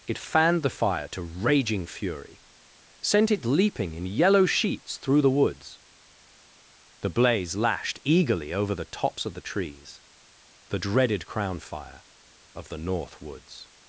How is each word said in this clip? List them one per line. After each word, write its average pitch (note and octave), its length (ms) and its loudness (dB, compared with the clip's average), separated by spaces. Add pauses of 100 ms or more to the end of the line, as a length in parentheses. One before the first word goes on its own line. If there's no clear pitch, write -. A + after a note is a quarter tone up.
It A2+ 100 -2
fanned E3 460 2
the C#3 60 0
fire F2 400 -2
to - 140 -8
raging G#2 640 0
fury, D#2+ 560 -8 (600)
sent G#3+ 300 2
it D#3+ 140 -2
leaping B2+ 480 2
in E2+ 120 -4
yellow F3 400 4
sheets - 520 -2
through C#3+ 240 4
the C#3 100 6
woods. C3 480 0 (1200)
The G2 80 -2
blaze G2+ 460 2
lashed G#2+ 480 -2
eagerly A#2 500 2
over G2 220 0
the E2 100 -6
tops - 400 -4
of G2+ 80 -6
the F2+ 80 -12
trees, C#2+ 600 -8 (680)
the G2+ 80 -2
dreaded G#2 480 0
crown F#2+ 340 -4
fire C#2 440 -12 (500)
of E2+ 140 -12
the D#2+ 100 -8
North E2 440 -4
Woods. - 480 -16 (180)